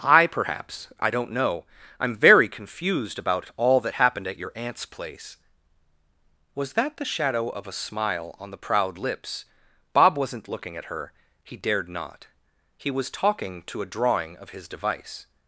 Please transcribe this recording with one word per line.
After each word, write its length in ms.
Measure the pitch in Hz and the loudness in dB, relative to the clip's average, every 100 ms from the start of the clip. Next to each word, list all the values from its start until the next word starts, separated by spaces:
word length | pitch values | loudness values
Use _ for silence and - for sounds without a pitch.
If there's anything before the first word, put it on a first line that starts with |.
"I, 220 | 135 156 | 8 8
perhaps. 600 | 170 - - - - - - - | 8 0 -4 -6 -10 -16 -16 -2
I 120 | 110 | 0
don't 180 | 120 123 | 0 -2
know. 360 | 120 123 85 - - - - | -2 0 -2 -8 -20 -20 -4
I'm 160 | 123 | -4
very 340 | 110 151 208 110 | 6 8 8 6
confused 680 | - 101 - 180 175 104 - | -4 -14 -6 -2 -2 -4 -4
about 320 | 95 90 - | -2 -2 -2
all 240 | - 123 131 | 0 4 4
that 140 | 110 | 2
happened 360 | - 123 - 92 | 2 2 2 -8
at 100 | 78 | -8
your 140 | 90 | -10
aunt's 320 | 110 120 - - | -8 -8 -8 -14
place." 520 | - 85 71 - - _ _ _ _ _ _ _ _ _ _ _ | -10 -10 -10 -18 -20 _ _ _ _ _ _ _ _ _ _ _
Was 200 | 143 139 | -6 -2
that 240 | - 285 - | 0 -2 -4
the 60 | |
shadow 440 | 277 - 143 120 117 | -6 -2 0 0 -2
of 180 | 101 101 | -6 -10
a 60 | |
smile 640 | - - 107 107 87 82 - | -10 -8 -2 -2 -2 -6 -12
on 140 | 101 | -14
the 120 | 95 | -12
proud 320 | - 107 95 87 | 0 2 2 -2
lips? 480 | 123 98 - - - _ _ _ _ | -6 -6 -10 -14 -14 _ _ _ _
Bob 240 | 135 175 151 | 6 6 6
wasn't 320 | 131 120 98 | -4 -6 -8
looking 280 | 107 92 82 | -8 -8 -10
at 80 | |
her. 280 | - 80 73 _ _ _ | -8 -8 -10 _ _ _
He 140 | - - | -16 -4
dared 320 | 110 104 87 | 0 0 -2
not. 400 | 87 73 78 - _ _ _ _ _ | -8 -8 -14 -20 _ _ _ _ _
He 160 | 143 | -4
was 180 | 135 123 | -2 -4
talking 520 | - 202 208 98 90 | 0 0 0 -6 -8
to 180 | - 107 | -10 -8
a 40 | 95 | -6
drawing 500 | 98 123 101 82 87 | 0 2 2 -2 -12
of 140 | 98 | -14
his 180 | 95 85 | -14 -12
device. 580 | 82 107 78 - - - _ | -4 -4 -4 -8 -18 -20 _